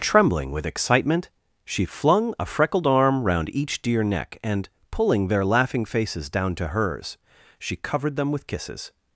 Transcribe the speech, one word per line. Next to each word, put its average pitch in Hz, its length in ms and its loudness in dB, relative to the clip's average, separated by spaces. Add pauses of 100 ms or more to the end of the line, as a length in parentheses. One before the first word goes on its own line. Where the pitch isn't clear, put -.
Trembling 87 500 4
with 76 140 -4
excitement, 135 640 0 (340)
she - 220 -2
flung 202 540 2
a - 60 -2
freckled 160 420 0
arm 135 360 4
round 87 300 0
each 143 300 -4
dear 117 200 2
neck, 101 400 -2
and, 101 240 -2 (220)
pulling 123 380 2
their 98 180 2
laughing 117 400 2
faces 101 440 -4
down 95 260 -2
to 82 140 -4
hers, 82 480 -4 (420)
she - 160 -6
covered 143 400 -4
them 143 160 -2
with 147 160 -6
kisses. - 440 -10 (240)